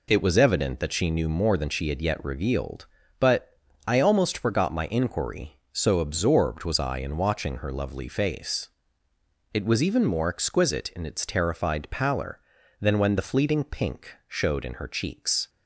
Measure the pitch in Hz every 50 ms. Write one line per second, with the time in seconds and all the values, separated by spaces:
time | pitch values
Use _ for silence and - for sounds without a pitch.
0 | _ - 107 98 90 95 82 104 135 131 95 73 71 67 64 - - 78 - -
1 | 92 82 80 82 80 80 78 82 101 110 101 80 76 71 - - 80 76 71 65
2 | 80 80 76 - - 71 67 69 90 117 123 80 - - - - - _ _ _
3 | _ _ _ _ 135 131 123 - - _ _ _ _ _ _ _ _ - 120 127
4 | 139 196 214 202 180 - - - - 120 98 104 92 - 78 80 80 - 107 120
5 | 131 117 - - 69 58 - - - - _ _ _ _ _ - - 110 98 85
6 | 80 73 73 78 87 123 160 131 85 64 58 - - 85 76 73 71 65 65 65
7 | 65 69 73 80 92 104 104 - - 80 65 - 76 71 65 69 69 65 67 65
8 | 64 62 - - 104 92 - - - - - - - _ _ _ _ _ _ _
9 | _ _ _ _ _ _ _ _ _ _ - 110 92 110 117 113 147 190 214 254
10 | 226 135 87 80 80 87 - - - - - 175 180 131 76 60 - - - 85
11 | 82 73 - - - - - 98 85 85 82 - 92 82 78 76 73 - - -
12 | 131 139 135 - - 90 - _ _ _ _ _ _ _ _ _ 104 104 104 104
13 | 101 101 101 95 - - - 135 147 143 151 151 143 - - - - 80 62 -
14 | - - - _ _ _ - - - 82 73 69 - 62 62 - - - - -
15 | - 82 - _ _ - - - - - _ _ _